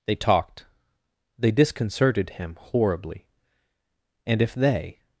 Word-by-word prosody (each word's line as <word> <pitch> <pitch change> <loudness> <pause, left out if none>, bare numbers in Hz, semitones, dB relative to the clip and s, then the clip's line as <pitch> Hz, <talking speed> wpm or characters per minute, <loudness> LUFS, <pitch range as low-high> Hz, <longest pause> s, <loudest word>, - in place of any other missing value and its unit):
They - - +1
talked, - - 0 0.7
they 115 - +2
disconcerted 115 - +1
him 85 -2 -11
horribly. 105 -8 -2 1.0
And 115 -1 +1
if 115 0 0
they 135 0 -1
115 Hz, 105 wpm, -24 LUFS, 100-130 Hz, 1.0 s, they